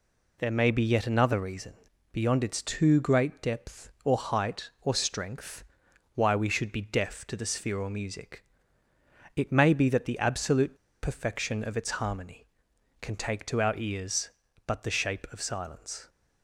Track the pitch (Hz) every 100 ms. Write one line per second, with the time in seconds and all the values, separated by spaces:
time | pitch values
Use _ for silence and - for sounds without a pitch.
0 | _ _ _ _ 120 113 120 117 113 117
1 | 120 113 123 107 95 95 - - _ _
2 | _ 113 113 131 117 - - - 156 151
3 | 139 131 139 - 123 117 - - - _
4 | 143 127 - 110 101 - - _ - 127
5 | - - 92 - - - - _ _ _
6 | _ - 110 104 107 - 107 107 101 113
7 | 98 - - 107 110 - 113 98 98 104
8 | 98 95 - - _ _ _ _ _ _
9 | _ _ - - 135 131 151 143 131 123
10 | - 117 113 127 - 135 143 - _ _
11 | - - 113 - - 107 110 110 - -
12 | 104 101 90 - _ _ _ _ _ _
13 | - 104 - 107 - 117 107 - 110 98
14 | 92 - - _ _ _ - 107 110 -
15 | 101 98 - 101 - 101 85 73 - -
16 | - _ _ _